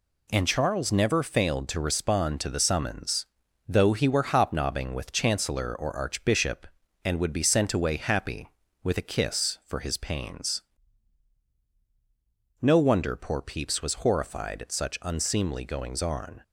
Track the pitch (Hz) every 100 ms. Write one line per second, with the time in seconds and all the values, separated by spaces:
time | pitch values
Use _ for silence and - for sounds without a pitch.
0 | _ _ _ 107 90 - 151 208 131 101
1 | 107 165 - 117 90 69 67 85 76 -
2 | - 104 80 71 69 67 - 87 65 -
3 | - - - _ _ _ - 95 101 107
4 | 139 135 - 131 - 80 69 69 65 64
5 | - - 117 104 - 67 62 58 76 -
6 | 65 - - 107 67 - - _ _ _
7 | 95 87 85 80 80 113 104 95 82 78
8 | - 104 - - - _ _ _ 92 90
9 | - - 73 - - - _ 73 69 -
10 | - 71 60 - - - _ _ _ _
11 | _ _ _ _ _ _ _ _ _ _
12 | _ _ _ _ _ _ 123 165 139 101
13 | 76 62 - 71 - 80 71 - 78 -
14 | 127 87 - - 52 50 - - 69 -
15 | 90 82 - 107 92 64 64 71 62 65
16 | 85 69 - - _